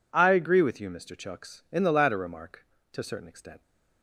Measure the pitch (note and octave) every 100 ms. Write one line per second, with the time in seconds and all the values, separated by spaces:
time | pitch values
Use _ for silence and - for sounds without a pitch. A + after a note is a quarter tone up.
0 | _ D#3 F3+ F#3+ D#3 F#3 C#3+ - G2 E2+
1 | - F2+ G2+ F2 - - _ E3 F#3 D3
2 | C#3+ G2+ F2 E2 E2 - _ _ _ -
3 | A2+ G#2 E2 - - D#2+ _ _ _ _